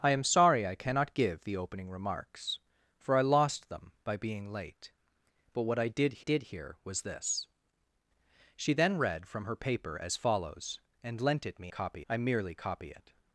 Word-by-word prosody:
I 140 - +7
am 135 -1 +3
sorry 170 - +8
I 90 - -3
cannot 140 +7 0
give 80 -3 +1
the 100 -2 -4
opening 95 +1 -7
remarks, 95 -6 -5 0.4
for 135 - +2
I 130 - +8
lost 145 +2 +4
them - - -12
by 105 - -2
being 105 -2 -6
late; 100 -7 -10 0.6
but 120 - -1
what 120 +1 0
I 115 0 +2
did 140 +5 0
did 150 0 -1
hear - - -11
was 95 +1 -3
this." - - -2 1.1
She 150 - +2
then 170 +4 +4
read 95 -9 0
from 105 +1 -7
her 115 - -4
paper 125 -3 -3
as - - -1
follows, - - -1 0.2
and 115 -1 -7
lent 145 +3 +1
it - - -8
me 90 -1 -12
copy. - - -6
I 115 - +1
merely 115 -8 0
copy - - -7
it. - - -20
115 Hz, 185 wpm, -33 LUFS, 100-140 Hz, 1.1 s, sorry